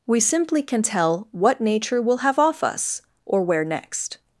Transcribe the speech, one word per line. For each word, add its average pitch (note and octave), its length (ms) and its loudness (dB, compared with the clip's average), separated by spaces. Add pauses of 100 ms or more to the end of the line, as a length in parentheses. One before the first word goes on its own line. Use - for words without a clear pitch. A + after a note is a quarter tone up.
We A#3 120 2
simply D#4+ 440 0
can A#3+ 180 -2
tell F3 500 0
what G#3 300 2
nature A3 400 0
will A#3+ 160 2
have C4+ 220 0
off D#4 240 2
us, - 380 -4 (240)
or G3 160 0
where E3+ 220 0
next. - 540 -6 (240)